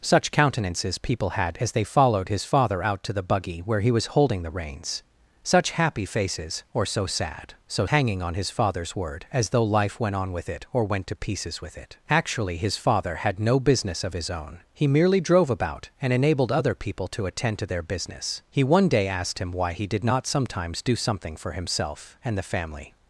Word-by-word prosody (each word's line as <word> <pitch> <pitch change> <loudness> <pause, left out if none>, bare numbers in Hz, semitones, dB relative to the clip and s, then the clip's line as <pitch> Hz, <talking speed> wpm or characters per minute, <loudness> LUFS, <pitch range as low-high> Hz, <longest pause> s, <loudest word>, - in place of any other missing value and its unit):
Such 170 -2 +4
countenances 105 - +2
people - - -2
had 85 -1 -2
as 120 -2 -1
they 115 -4 +2
followed 110 -6 +4
his 100 -3 -2
father 120 -10 +2
out 100 -2 -1
to - - -4
the 100 -1 -3
buggy 90 -2 -2
where 105 +3 -1
he 125 - +4
was 115 +5 0
holding 135 -10 +4
the 85 - -7
reins! 80 -5 -6 0.4
Such 180 -1 +5
happy 150 - 0
faces 90 -5 -3
or - - 0
so - - -1
sad, - - -4
so - - 0
hanging 120 -11 +3
on 85 -1 -4
his 95 -3 -2
father's 85 -1 -1
word - - -7
as 110 -6 +1
though 120 -2 +4
life 105 +1 +1
went 100 -4 -1
on 95 -1 -3
with 85 -2 -7
it - - -7
or 120 - +3
went 100 -3 -2
to - - -6
pieces - - -6
with - - -13
it. - - -16
Actually 85 -2 +1
his - - -1
father - - +1
had 105 -1 -1
no 120 +5 +4
business 120 - +2
of - - -5
his 90 0 -4
own: 85 0 -10
he 150 - +1
merely 180 +7 +5
drove 175 +1 +5
about - - -4
and 130 -2 0
enabled 135 0 +3
other - - +2
people - - -7
to 95 - -5
attend 105 +4 -3
to 110 - -4
their 90 -2 -4
business! 80 - -5
He 140 - +2
one 175 +7 +6
day 100 -9 +3
asked 95 -2 -3
him 90 - -5
why 90 -1 -2
he 105 +5 -5
did 110 +2 -3
not 130 +2 +2
sometimes 95 - -2
do 125 - +1
something 100 -9 -3
for - - -7
himself 75 0 -4
and 115 - -2
the 95 -2 -5
family! 80 -5 -6
105 Hz, 215 wpm, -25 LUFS, 90-125 Hz, 0.4 s, one